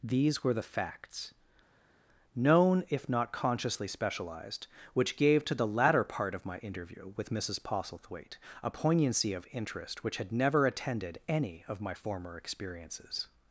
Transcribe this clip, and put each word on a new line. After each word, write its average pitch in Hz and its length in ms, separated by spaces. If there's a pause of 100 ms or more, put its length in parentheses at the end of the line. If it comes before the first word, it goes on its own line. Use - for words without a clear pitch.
These 135 400
were 127 100
the 110 100
facts, - 720 (1000)
known 175 520
if - 200
not 120 240
consciously 120 560
specialized, 95 800 (260)
which - 220
gave 147 280
to 143 120
the 120 100
latter 120 380
part 98 320
of - 100
my 90 120
interview 92 600
with 107 160
Missus 107 260
Postlethwaite - 800 (260)
a - 80
poignancy 147 640
of 90 200
interest - 520
which 113 140
had 104 160
never 139 340
attended 104 640
any 123 400
of 104 120
my 95 140
former 87 460
experiences. - 880 (220)